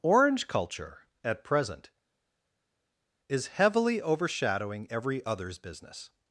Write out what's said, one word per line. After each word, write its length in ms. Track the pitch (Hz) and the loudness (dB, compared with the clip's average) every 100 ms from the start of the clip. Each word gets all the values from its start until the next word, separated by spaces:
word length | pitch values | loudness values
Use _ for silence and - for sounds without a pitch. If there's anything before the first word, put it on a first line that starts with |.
Orange 440 | 160 226 285 269 - | 6 6 6 2 0
culture, 580 | 107 87 - 76 - _ _ | -2 -2 -8 -12 -16 _ _
at 200 | 120 110 | -4 -4
present, 480 | - 147 120 76 - _ _ _ _ _ _ _ _ _ _ _ _ _ _ | 0 0 0 -8 -16 _ _ _ _ _ _ _ _ _ _ _ _ _ _
is 180 | 135 - | -4 -2
heavily 540 | - 208 220 233 226 | 2 4 4 2 0
overshadowing 880 | 160 156 170 - 120 98 104 104 110 | 0 0 0 0 0 0 -4 -8 -6
every 320 | 117 127 135 | -4 -2 -4
others 320 | 110 101 92 90 | -4 -4 -4 -10
business. 540 | 90 78 - - - _ _ | -12 -14 -16 -18 -18 _ _